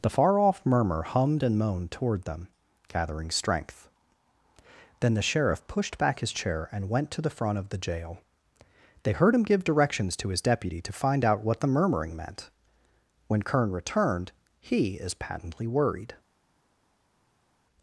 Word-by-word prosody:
The 115 - +2
far 195 - +5
off 195 -1 +4
murmur 105 -11 +3
hummed 135 - +2
and 115 -5 +2
moaned 95 -5 -2
toward 110 -8 -2
them, 85 +3 -9 0.4
gathering 80 -1 -4
strength. - - -2 1.1
Then 120 -2 +3
the 105 - 0
sheriff 145 +7 +1
pushed 205 -1 -3
back 140 - +1
his 115 - -2
chair 80 -2 -4
and 100 -1 -6
went 130 +6 0
to 160 - -5
the 155 - 0
front 105 -6 -2
of 100 0 -7
the 100 - -6
jail. 85 -1 -7 0.8
They 105 - +2
heard 200 - +6
him 240 - +5
give 205 -3 +3
directions 145 - +2
to - - -5
his 90 -1 0
deputy 105 -9 0
to 100 +3 -9
find 135 0 +1
out 105 -2 +4
what 115 +1 -1
the - - +1
murmuring 135 - +1
meant. 80 +1 -12 0.8
When 105 -1 +1
Kern 120 -3 +1
returned 90 - -1 0.3
he 95 - 0
is 90 -3 -6
patently 90 +7 -8
worried. 115 -6 -1
110 Hz, 160 wpm, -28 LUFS, 90-140 Hz, 1.1 s, heard